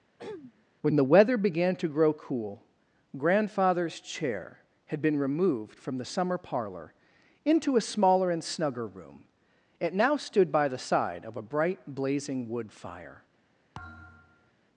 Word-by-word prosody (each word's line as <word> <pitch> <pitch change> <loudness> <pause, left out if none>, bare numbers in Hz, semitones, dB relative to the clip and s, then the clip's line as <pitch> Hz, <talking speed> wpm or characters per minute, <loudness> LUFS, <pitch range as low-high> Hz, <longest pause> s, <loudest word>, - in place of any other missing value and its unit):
When 150 0 +2
the 140 -2 +5
weather 205 - +7
began 185 -3 +1
to 180 - -2
grow 155 0 +3
cool, 120 -9 -7 0.5
Grandfather's 185 0 +1
chair - - -7 0.3
had 155 - -6
been 155 -1 +2
removed 140 - -1
from 140 -3 -7
the 125 - -7
summer 180 -2 -2
parlor 180 - -8 0.5
into 300 -3 +3
a 230 - +5
smaller 185 -3 +3
and 165 -2 -3
snugger 125 -8 -4
room. 95 -3 -19 0.6
It 170 -1 -2
now 245 +9 +4
stood 230 - +2
by 150 -2 +2
the 130 -1 -7
side 85 -6 -2
of 110 0 -13
a - - -7
bright 155 - -2
blazing 135 -2 -4
wood 115 -3 -7
fire. - - -16
155 Hz, 140 wpm, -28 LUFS, 135-185 Hz, 0.6 s, weather